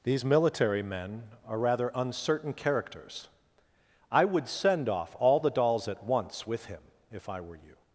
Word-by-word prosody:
"These 130 +1 0
military 140 -8 +3
men 100 +3 -9 0.2
are 110 0 -5
rather 120 +1 +1
uncertain 125 +4 -2
characters. 145 +2 -4 0.8
I - - +6
would 175 -9 0
send 180 - +1
off - - -4
all 130 +4 +6
the 150 -2 +1
dolls 115 -2 +1
at 100 -2 -7
once 120 -1 -3
with 115 +1 -5
him, - - -14 0.3
if - - -15
I 95 - -7
were 85 -1 -14
you. 80 - -25
125 Hz, 165 wpm, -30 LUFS, 110-140 Hz, 0.8 s, I